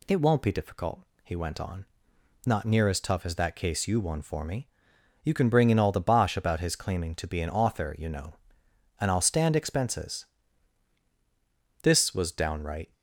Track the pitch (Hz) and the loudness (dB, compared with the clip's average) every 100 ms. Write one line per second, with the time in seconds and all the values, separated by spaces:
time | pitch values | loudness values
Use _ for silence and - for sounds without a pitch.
0 | - 151 147 151 104 - - - 87 - | 0 2 4 2 0 -2 -8 -8 -8 -8
1 | _ _ _ 87 80 80 - 92 - _ | _ _ _ -6 -6 -6 -10 -12 -16 _
2 | _ _ _ _ 127 104 107 110 104 92 | _ _ _ _ 0 0 2 4 4 2
3 | - 92 87 82 85 - 90 80 - 113 | -2 -2 -2 -2 -4 -2 -4 -4 -2 -2
4 | 90 76 - 78 78 104 - _ _ _ | -2 -6 -6 -6 -6 -8 -10 _ _ _
5 | _ _ 151 156 123 120 120 110 104 98 | _ _ -4 2 4 6 6 6 4 2
6 | 87 117 98 - 85 80 87 - - 90 | 4 4 4 0 -2 -2 -4 -6 -4 -4
7 | 82 85 85 87 82 101 117 - 76 76 | -4 -8 -6 -4 -2 0 0 -2 -8 -6
8 | 80 73 76 - _ _ _ _ _ _ | -8 -8 -10 -18 _ _ _ _ _ _
9 | 101 90 - 160 160 156 - 143 123 - | 0 0 0 0 2 0 -2 -4 -4 -6
10 | - - - _ _ _ _ _ _ _ | -10 -12 -14 _ _ _ _ _ _ _
11 | _ _ _ _ _ _ _ _ 156 156 | _ _ _ _ _ _ _ _ 4 4
12 | - - 82 - 78 78 76 76 - _ | 2 -2 -4 -2 -2 -2 -6 -8 -10 _